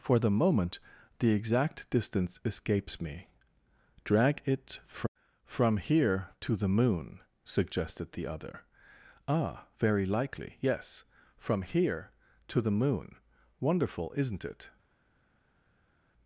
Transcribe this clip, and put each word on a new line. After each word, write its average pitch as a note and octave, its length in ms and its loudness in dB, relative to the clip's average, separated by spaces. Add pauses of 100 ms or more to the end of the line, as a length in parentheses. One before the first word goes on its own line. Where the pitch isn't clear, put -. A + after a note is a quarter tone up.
for B2 160 4
the A2 140 4
moment G#2+ 480 2 (400)
the A#2+ 100 4
exact A2+ 600 0
distance G2 520 0
escapes - 560 -2
me... E2 280 -8 (760)
drag A#2+ 420 4
it - 380 -4
fr..." - 220 -10 (400)
"From A2+ 320 2
here G2 640 2
to - 160 0
the G2 120 0
moon," F#2+ 540 2 (240)
suggested - 680 -2
the - 120 -6
other. - 360 -10 (680)
"Ah, C#3 400 -2 (100)
very G#2 300 2
likely; G#2+ 520 -4
yes, - 440 -4 (340)
from G#2 240 -2
here F#2+ 480 -2 (380)
to - 140 0
the G#2+ 100 0
moon. A2 460 -2 (420)
Wonderful, C3 560 -2
isn't B2+ 280 -4
it?" - 280 -12 (1500)